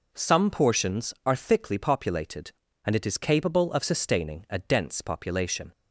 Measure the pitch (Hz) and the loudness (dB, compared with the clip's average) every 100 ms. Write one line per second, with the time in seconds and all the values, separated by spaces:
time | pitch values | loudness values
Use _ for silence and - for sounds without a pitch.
0 | _ - - 170 202 - 135 110 95 101 | _ -10 2 4 4 4 4 4 0 -2
1 | - - - 131 - 220 - 101 - 135 | -6 -4 -2 -2 2 0 2 -2 0 0
2 | 107 85 78 78 - _ _ _ - 110 | 0 -4 -4 -10 -14 _ _ _ -2 0
3 | 107 - - 151 175 175 175 143 - 170 | 0 -4 0 2 2 0 0 -2 -2 -2
4 | - 95 78 80 - 95 - 120 76 - | 0 0 0 -8 -8 -8 0 0 0 -8
5 | - 78 - 90 90 - 82 _ _ | -6 -6 -4 -2 -2 -4 -8 _ _